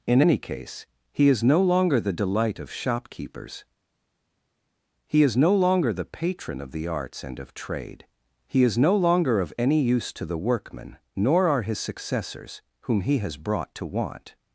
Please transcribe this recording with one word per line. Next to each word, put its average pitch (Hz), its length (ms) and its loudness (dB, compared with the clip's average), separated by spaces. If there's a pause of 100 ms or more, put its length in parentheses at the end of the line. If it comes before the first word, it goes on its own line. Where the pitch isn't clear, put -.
In 123 140 6
any 147 200 4
case, - 480 -10 (260)
he 143 160 4
is 117 140 2
no 143 180 6
longer 180 380 2
the 95 140 0
delight 101 460 0
of 73 120 -10
shopkeepers; - 920 -8 (1400)
he 151 160 4
is 117 140 2
no 170 180 4
longer 180 380 2
the 85 180 -6
patron 165 480 -6
of 67 120 -10
the 80 160 -4
arts 73 360 -6
and 67 160 -8
of 67 140 -14
trade; 62 520 -8 (420)
he 127 160 4
is 110 140 2
no 175 200 4
longer 170 420 2
of 85 180 -2
any 143 240 2
use 123 300 0
to - 140 -8
the 82 120 -2
workmen, 98 600 -4 (180)
nor 165 320 2
are 139 140 0
his 104 180 -4
successors, - 840 -8 (200)
whom 110 180 0
he 123 200 0
has 82 180 -4
brought 90 380 -4
to 92 100 -8
want. 90 500 -6 (180)